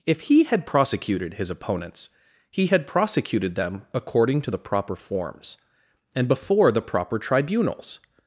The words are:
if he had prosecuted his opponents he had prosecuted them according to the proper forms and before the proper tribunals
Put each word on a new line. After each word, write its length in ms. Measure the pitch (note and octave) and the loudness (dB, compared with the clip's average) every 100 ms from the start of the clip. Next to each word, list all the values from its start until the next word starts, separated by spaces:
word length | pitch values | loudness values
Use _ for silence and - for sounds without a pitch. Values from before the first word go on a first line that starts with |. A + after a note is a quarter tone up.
if 160 | - D#3 | 0 -2
he 240 | - D4 | 4 4
had 200 | D#4 G#3+ | 6 0
prosecuted 680 | - C#3+ C3+ G2 - F#2 E2+ | 2 2 2 0 0 -2 -2
his 160 | F#2+ F#2 | -6 -6
opponents 580 | F2 - F#2 E2+ - - _ _ _ _ | -6 -4 -4 -6 -12 -14 _ _ _ _
he 180 | - F#3 | -2 2
had 200 | F#3 D3 | 2 2
prosecuted 720 | F3+ G#3+ - - A2 F#2+ F2 | -2 0 0 0 -2 -2 -4
them 300 | F2+ G2 - | -4 -6 -8
according 480 | B2 - A#2 A#2 C#3+ | -8 -2 2 2 0
to 100 | C3 | -2
the 80 | F#2+ | -8
proper 380 | - G2+ - F#2 | -2 -4 -2 -10
forms 640 | - F#2+ E2 - - - _ _ _ _ _ | -6 -6 -4 -10 -14 -14 _ _ _ _ _
and 140 | C3 B2 | -4 0
before 440 | C3 - G3+ D#3 | 0 2 4 6
the 100 | A2 | 4
proper 360 | - F#2 F2 A2 | 0 -4 -2 -4
tribunals 800 | - C3 D3 A3 D#3+ - - - _ _ | 0 0 2 0 -2 -4 -12 -14 _ _